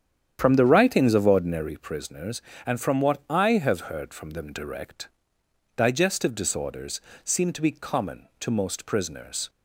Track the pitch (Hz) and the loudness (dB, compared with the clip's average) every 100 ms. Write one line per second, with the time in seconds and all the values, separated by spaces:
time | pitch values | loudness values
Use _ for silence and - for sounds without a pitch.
0 | _ _ _ - 131 131 123 170 247 202 | _ _ _ 0 2 6 6 6 6 4
1 | 127 107 101 98 87 82 78 73 - 78 | 4 6 6 4 2 -4 -6 -10 -8 -8
2 | 67 69 92 120 - - - 123 - 135 | -8 -10 -10 -10 -14 -12 -6 -4 0 2
3 | 139 143 - 165 208 233 139 92 - 80 | 0 0 -2 0 2 2 2 0 -4 -10
4 | 71 - 78 80 76 73 73 65 76 - | -10 -12 -10 -10 -10 -10 -8 -10 -12 -16
5 | - _ _ _ _ _ _ - 117 127 | -20 _ _ _ _ _ _ 0 0 2
6 | 190 - 165 107 87 78 71 64 69 - | 0 0 -4 -2 -4 -4 -6 -8 -12 -12
7 | - - - - 180 151 156 - - 143 | -14 -16 -6 -2 -2 0 -2 -2 -4 -2
8 | 92 62 _ _ - 110 92 - - 110 | -2 -10 _ _ -2 0 -2 -6 -2 -2
9 | 82 65 62 - - _ | -2 -10 -12 -10 -10 _